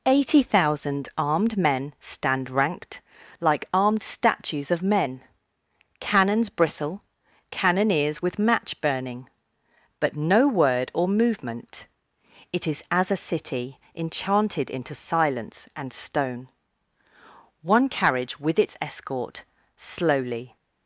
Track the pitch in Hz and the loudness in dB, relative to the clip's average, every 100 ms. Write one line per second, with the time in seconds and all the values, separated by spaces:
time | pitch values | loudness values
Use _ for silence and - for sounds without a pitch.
0 | - 277 269 294 - 196 156 151 147 143 | 4 2 6 4 6 2 4 0 -2 -4
1 | 139 - 147 160 226 208 165 131 143 _ | -4 -4 0 2 0 2 0 0 -4 _
2 | - - 143 131 127 131 143 - - - | -4 -2 0 -2 -2 0 0 -2 -12 -16
3 | _ - - - 165 151 - 185 208 220 | _ -20 -20 -2 0 0 0 2 2 2
4 | - - - - - 147 143 170 190 202 | -2 2 0 0 -6 -6 -2 -2 2 2
5 | 139 131 - _ _ _ _ _ _ _ | 0 -6 -16 _ _ _ _ _ _ _
6 | - 202 190 214 220 - 160 - 147 196 | 0 4 4 2 0 2 0 2 -4 -6
7 | _ _ _ _ _ - 185 180 214 165 | _ _ _ _ _ 0 2 4 2 2
8 | 147 156 180 - 214 233 - - 151 131 | 0 0 -4 0 0 0 -2 -4 -2 -2
9 | 131 123 131 _ _ _ _ _ _ _ | -6 -10 -14 _ _ _ _ _ _ _
10 | - 147 156 202 285 208 143 127 131 - | -4 -2 2 4 4 4 2 2 -2 -2
11 | 180 208 240 220 123 117 - - - _ | 0 2 2 0 -6 -10 -12 -18 -18 _
12 | _ _ _ - - 175 160 143 - 175 | _ _ _ -20 -8 -4 -2 -4 -2 0
13 | 185 196 - 160 - 127 123 135 _ - | 2 0 0 -4 -4 -6 -6 -12 _ -8
14 | 165 - - 202 214 - 139 131 120 151 | -6 -4 0 0 0 -2 -4 -6 -6 -4
15 | - 165 156 127 110 - - - 135 - | 0 2 2 0 -8 -10 -12 -10 -6 -4
16 | - 151 131 123 127 _ _ _ _ _ | -2 0 -2 -6 -12 _ _ _ _ _
17 | _ _ - - _ _ 156 226 262 - | _ _ -20 -20 _ _ 2 4 4 2
18 | 170 127 127 - 147 165 - - 156 - | 2 2 -4 -2 0 2 0 -2 -6 -8
19 | - 131 117 - - _ _ _ - - | -6 -6 -6 -10 -18 _ _ _ -6 0
20 | 165 139 127 117 123 _ _ _ | 2 2 0 -6 -8 _ _ _